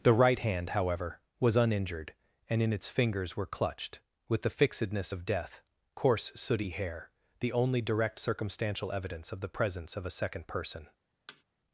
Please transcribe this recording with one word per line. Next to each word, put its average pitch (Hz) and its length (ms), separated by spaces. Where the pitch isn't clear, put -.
The 120 100
right 127 260
hand, 90 320
however, 90 480
was 120 160
uninjured, 98 600
and 113 100
in 113 140
its - 160
fingers 98 480
were 101 80
clutched, - 540
with 110 140
the 113 80
fixedness 104 640
of 90 140
death, 90 360
coarse 123 380
sooty 101 360
hair 82 400
the 120 120
only 123 280
direct 110 380
circumstantial 104 720
evidence 92 400
of 95 100
the 98 60
presence 92 480
of 92 100
a 87 60
second - 380
person. 82 400